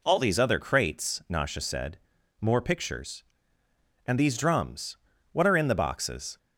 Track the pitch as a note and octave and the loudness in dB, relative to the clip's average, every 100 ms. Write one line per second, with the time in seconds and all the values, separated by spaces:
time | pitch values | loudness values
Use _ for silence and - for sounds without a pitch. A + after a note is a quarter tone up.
0 | D#3 F#3 A#2 F2 B2 F#2+ - C3+ F2+ - | 4 4 4 2 2 2 2 2 2 -2
1 | - - - E2+ D2 E2 - C2 C#2 F2 | -8 -8 -4 -4 -2 -6 -6 -6 -6 -10
2 | _ _ _ _ G#2+ A#2+ A#2+ F3+ - B1 | _ _ _ _ 0 0 0 -4 -4 -8
3 | - - _ _ _ _ _ _ _ _ | -10 -14 _ _ _ _ _ _ _ _
4 | - B2+ D3 A#2 D#3 E3 C2+ B1 - - | -2 2 2 2 2 2 -2 -8 -12 -14
5 | _ _ _ D3+ F#3+ F3+ D3 G2+ D2+ - | _ _ _ 2 4 4 2 2 0 -2
6 | - B1 - - _ | -8 -8 -12 -14 _